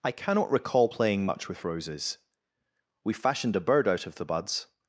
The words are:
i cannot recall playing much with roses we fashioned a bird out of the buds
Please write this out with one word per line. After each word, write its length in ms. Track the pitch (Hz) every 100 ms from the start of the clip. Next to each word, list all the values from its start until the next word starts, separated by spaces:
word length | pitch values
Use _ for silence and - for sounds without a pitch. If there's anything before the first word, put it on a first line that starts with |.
i 80 | -
cannot 380 | - - 202 -
recall 400 | 135 - 131 117
playing 400 | - 110 101
much 240 | 95 - -
with 160 | 90
roses 540 | 87 82 80 76 - - _ _ _ _ _ _ _ _
we 100 | 113
fashioned 420 | 107 127 139 120
a 60 | 98
bird 260 | 87 143 107
out 180 | 90
of 100 | -
the 100 | -
buds 440 | 80 82 90 - - _